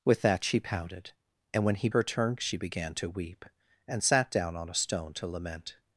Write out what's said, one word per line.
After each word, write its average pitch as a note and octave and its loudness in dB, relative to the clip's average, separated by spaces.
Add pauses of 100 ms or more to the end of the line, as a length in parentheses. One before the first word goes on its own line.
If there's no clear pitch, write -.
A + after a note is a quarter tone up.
With A#2+ 6
that G2 4
she - 2
pouted, F2+ -6 (420)
and G#2+ 4
when G#2 4
he A2 0
her A2+ 4
turn A#2 0
she - -4
began E2+ -6
to F2+ -4
weep, F2+ -8 (440)
and A#2+ -2
sat C3 4
down E2+ 0
on E2+ -6
a F2 -10
stone D#2+ -2
to - -6
lament. E2+ -8 (200)